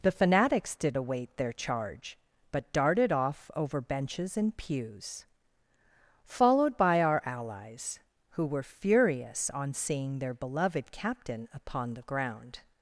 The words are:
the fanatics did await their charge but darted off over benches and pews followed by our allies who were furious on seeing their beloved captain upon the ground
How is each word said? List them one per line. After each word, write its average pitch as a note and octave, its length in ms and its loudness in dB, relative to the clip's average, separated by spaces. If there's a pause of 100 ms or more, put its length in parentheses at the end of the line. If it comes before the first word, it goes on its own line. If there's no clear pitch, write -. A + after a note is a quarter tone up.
the F#3+ 80 4
fanatics G3+ 640 2
did C#3 220 -2
await B2+ 400 -4
their B2 160 -2
charge A2 680 -6 (320)
but - 220 -6
darted F3+ 380 4
off C#3 460 -2
over D3 240 -2
benches C#3 560 -4
and G#3+ 180 0
pews A2 720 -8 (1000)
followed C4+ 520 4
by F3 240 6
our D#3 240 4
allies A2+ 720 -8 (320)
who E3+ 140 -2
were C#3+ 180 -2
furious F#3 880 2
on C#3 220 -4
seeing C3+ 460 -2
their B2+ 160 -4
beloved D3+ 560 -2
captain A3+ 640 -6
upon B2 420 -6
the B2 80 -12
ground B2 580 -6 (200)